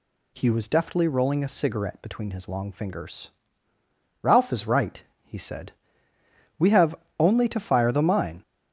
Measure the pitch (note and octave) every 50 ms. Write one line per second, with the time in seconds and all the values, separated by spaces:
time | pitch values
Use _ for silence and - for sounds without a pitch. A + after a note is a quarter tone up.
0 | _ _ _ _ _ _ _ - - B2 A2+ A2+ G#2+ - - - - - - F3
1 | E3+ E3 C#3 B2+ B2+ C3+ C#3+ C#3+ C#3+ C3+ - - - C3+ G#2 G#2+ G2+ F#2+ - -
2 | - G#2 - - G#2+ G2+ F#2+ F#2 - - F#2 G2 G2 G2+ G2 - G#2+ G2 E2+ F2
3 | D#2+ - - - - - _ _ _ _ _ _ _ _ _ _ _ _ _ _
4 | _ _ _ _ - A#2+ F#3 B3 B3 - C3+ G#2+ A2 A2 A#2 C#3 A#2 F2 - -
5 | - _ _ _ _ _ - G2 - - - D#2 F2 - _ _ _ _ _ _
6 | _ _ _ _ _ _ _ _ _ _ _ _ D#3+ G3+ G#3+ G3+ E3+ D#3 E3 -
7 | _ _ _ - D3+ F#3 A3 A#3+ A#3+ A#3 - A3 - - C3+ A#2+ A#2 A#2+ A#2+ D3
8 | D3+ E3+ G3 G#3 A#2 E2 D#2+ F2 - _ _ _ _ _